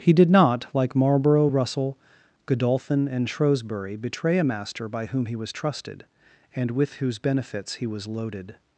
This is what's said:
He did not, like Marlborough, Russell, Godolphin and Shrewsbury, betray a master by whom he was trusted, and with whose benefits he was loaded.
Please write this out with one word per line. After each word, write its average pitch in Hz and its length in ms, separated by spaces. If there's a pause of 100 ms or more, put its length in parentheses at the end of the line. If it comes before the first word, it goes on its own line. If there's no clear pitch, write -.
He 175 120
did 170 180
not, 151 420
like 131 220
Marlborough, 143 500
Russell, 135 520 (500)
Godolphin 135 640
and 127 200
Shrewsbury, 110 680
betray 165 420
a 175 60
master 110 420
by 113 200
whom 127 180
he 113 100
was 110 160
trusted, 104 540 (500)
and 123 160
with 139 240
whose 123 240
benefits 131 560
he 123 120
was 107 200
loaded. 107 480 (220)